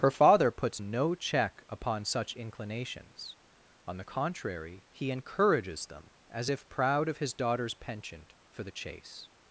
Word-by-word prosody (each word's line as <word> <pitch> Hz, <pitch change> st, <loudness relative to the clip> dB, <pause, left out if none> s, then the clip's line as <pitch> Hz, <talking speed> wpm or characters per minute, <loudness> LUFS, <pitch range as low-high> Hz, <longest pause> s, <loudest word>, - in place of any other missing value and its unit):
Her 135 Hz, -, +8 dB
father 150 Hz, +9 st, +9 dB
puts 120 Hz, -4 st, -3 dB
no 120 Hz, +11 st, 0 dB
check 180 Hz, -, 0 dB
upon 105 Hz, -2 st, -4 dB
such 105 Hz, +2 st, 0 dB
inclinations: 115 Hz, +1 st, -8 dB, 0.5 s
on 90 Hz, +1 st, -8 dB
the 95 Hz, -, -10 dB
contrary, 95 Hz, -, -5 dB
he 135 Hz, -2 st, -4 dB
encourages 130 Hz, -, +2 dB
them, -, -, -18 dB, 0.2 s
as 120 Hz, +4 st, -2 dB
if 140 Hz, -, -3 dB
proud 140 Hz, +4 st, +2 dB
of 155 Hz, -, -2 dB
his 145 Hz, -6 st, -2 dB
daughter's 120 Hz, -2 st, 0 dB
penchant 105 Hz, -9 st, -11 dB, 0.2 s
for -, -, -9 dB
the -, -, -11 dB
chase. -, -, -11 dB
120 Hz, 150 wpm, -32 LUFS, 105-140 Hz, 0.5 s, father